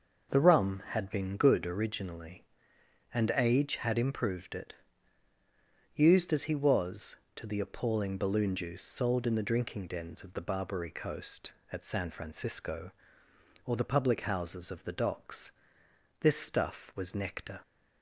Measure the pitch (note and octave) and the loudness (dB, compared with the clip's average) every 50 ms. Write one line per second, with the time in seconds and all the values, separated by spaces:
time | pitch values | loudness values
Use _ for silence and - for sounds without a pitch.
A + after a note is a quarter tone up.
0 | _ _ _ _ _ _ - C#3 D3 F3+ E3+ C3 G2 G2 F#2+ F#2 - - - A2+ | _ _ _ _ _ _ 2 6 8 8 8 8 4 2 -2 -4 -6 -4 -2 -2
1 | G2 G2 - G2+ F#2+ F#2+ G2 G2+ - C#3 A2+ E2+ - F2 F2 G2 A2 G#2 - - | -2 -2 -4 -2 -2 -2 0 4 6 6 6 6 2 -2 -2 -2 -2 -2 -2 -6
2 | G2+ F2+ E2+ E2 E2 E2 F2+ - - _ _ _ _ _ _ _ _ _ _ _ | -6 -6 -8 -10 -12 -14 -16 -18 -20 _ _ _ _ _ _ _ _ _ _ _
3 | _ _ - B2 A2+ A2 - C3+ B2 A#2 A#2+ C3+ D3 - - - - A#2+ A2 A2+ | _ _ 0 0 2 2 2 2 4 4 4 4 2 0 -4 -4 -2 0 0 2
4 | A#2+ C3+ C3+ - B2+ G#2 F#2 F2+ - - - F2+ - - - - _ _ _ _ | 0 0 -2 -2 -2 -2 -2 -4 -8 -8 -10 -10 -10 -10 -16 -20 _ _ _ _
5 | _ _ _ _ _ _ _ _ _ _ _ _ _ _ _ _ _ _ _ - | _ _ _ _ _ _ _ _ _ _ _ _ _ _ _ _ _ _ _ 6
6 | D3+ E3 F3+ F#3+ - - D#3+ C#3+ - - D#3 C#3+ C#3 D3 C3 G#2 F2+ F2+ G2+ G#2 | 8 8 8 6 6 2 0 0 0 -2 -2 2 4 4 4 4 2 -2 -6 -8
7 | - - - - _ _ _ - - G#2 G#2 G2+ G2 - - - - A#2 A2 A2 | -10 -10 -12 -14 _ _ _ -12 -6 -4 -2 -2 -2 -4 -4 -4 -2 0 2 0
8 | G2+ G2 F#2+ F#2 G#2 G2 G2 G#2+ G#2 G2 F#2 F2 F2 E2+ F2 - - - - - | 0 0 -2 -2 0 2 2 2 2 2 0 -2 -4 -8 -8 -10 -10 -10 -4 0
9 | B2+ B2 B2 B2+ A#2+ A#2+ A2+ A2 G#2 G#2+ A2+ A#2+ A#2+ - - G#2 F#2 - - E2+ | 0 2 2 2 2 2 0 0 0 0 0 0 0 -2 -6 -8 -6 -4 -6 -6
10 | E2 E2 E2+ - - F2+ - - E2+ - G2 F#2+ F#2+ - G2 F2+ E2+ E2 - - | -6 -8 -10 -10 -12 -8 -8 -6 -4 -2 -2 -2 -2 -2 -4 -4 -4 -6 -8 -8
11 | - G2 D#2 - - - - - - - - _ _ _ - E2+ - - - G2+ | -6 -6 -6 -6 -8 -8 -10 -10 -12 -16 -18 _ _ _ -8 -4 -2 -2 0 0
12 | F2+ E2+ - - E2+ D#2 D#2 - - A2+ - - - - D#2+ D#2+ E2+ F#2 - _ | -2 -4 -6 -8 -10 -6 -6 -4 -2 -2 -2 -2 -2 -4 -6 -6 -8 -12 -16 _
13 | - - _ _ _ _ _ _ _ _ - - _ - A#2+ A2 A#2+ - C3+ C#3 | -20 -20 _ _ _ _ _ _ _ _ -20 -14 _ -4 -2 -2 0 2 2 2
14 | C3 C3 A#2 - - A2+ G2+ F2+ F2 E2 - F#2 F2 - F#2 E2+ - A2 G2 - | 4 4 2 2 0 -2 -2 -2 -2 -4 -6 -6 -6 -6 -6 -6 -8 -8 -2 0
15 | A#2+ G#2 F#2 - _ - - - - - _ _ _ _ _ _ _ _ _ _ | 0 0 0 -4 _ -10 -8 -6 -8 -8 _ _ _ _ _ _ _ _ _ _
16 | _ _ _ _ - D#3 D3 - - - - A#2+ - - - - - - _ - | _ _ _ _ 4 4 4 4 0 0 0 0 -2 -2 -4 -12 -16 -12 _ -6
17 | F#2+ - - G2+ G2 F2+ - - - - G2+ - - _ _ _ _ _ _ _ | -6 -4 -4 -4 -4 -4 -8 -12 -12 -12 -14 -14 -16 _ _ _ _ _ _ _